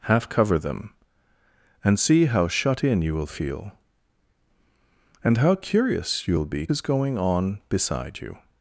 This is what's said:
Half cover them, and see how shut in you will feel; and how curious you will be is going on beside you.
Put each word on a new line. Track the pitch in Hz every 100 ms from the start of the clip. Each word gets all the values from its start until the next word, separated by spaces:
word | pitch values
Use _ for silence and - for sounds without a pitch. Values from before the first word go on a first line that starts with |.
Half | - 113 -
cover | - 107 82
them, | 78 55 - _ _ _ _ _ _ _ _ _
and | 104 101
see | - 160
how | 160 113 87
shut | - 135 131
in | 139 104
you | 80
will | 78 76
feel; | - 71 69 101 - _ _ _ _ _ _ _ _ _ _ _ _ _ _
and | - 113
how | 151
curious | 190 - 214 254 87 82 - -
you |
will | 82 76
be | 71 80
is | 147
going | - 135 139 120
on | 92 90 95 101 _
beside | 98 - 64 65 -
you. | 55 50 _ _